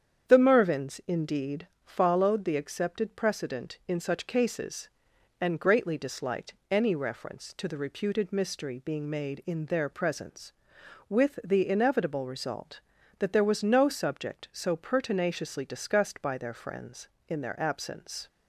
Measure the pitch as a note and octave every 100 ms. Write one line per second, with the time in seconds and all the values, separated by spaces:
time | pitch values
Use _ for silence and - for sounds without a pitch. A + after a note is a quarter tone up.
0 | _ _ _ B3+ C4 B3+ F#3 C#3 C3+ -
1 | - E3+ D3+ D3 C3+ C#3+ - _ _ -
2 | F3+ F3+ F#3+ G#3+ F#3 D3 D3 - F3 -
3 | A3 - A3 G3+ D3+ B2+ A#2+ - - F3
4 | - E3+ - B3 A#3+ - - - - _
5 | _ _ _ _ F3 E3 - A#3 F3+ D3+
6 | C3 - C3 A#2 - _ _ G3+ A#3 D#3+
7 | B2+ A#2 - - - - E3+ D3+ C#3 -
8 | G3+ G3+ F#3+ G3 F#3 - C#3+ B2+ E3 D3+
9 | D3 D3+ C#3+ C#3 - E3 D#3 E3+ C#3+ -
10 | E3+ - F2 - - _ _ - - -
11 | _ G#3 C#4 - E3+ G3 F3+ G3 B3 C4
12 | E3 C#3 B2+ C3 C3 G#2+ - - _ _
13 | _ _ F#3+ G#3+ G#3 G#3+ G#3 B3+ C#4+ -
14 | D3+ - A2 - - - F#3 E3 - C4
15 | C4 G3 F3 - D#3+ - C3+ B2 - G#3
16 | G3+ - D3 C3 A#2+ A#2 - B2 B2 B2
17 | - _ _ D#3 A#2+ - D#3 - - G#2+
18 | - - - _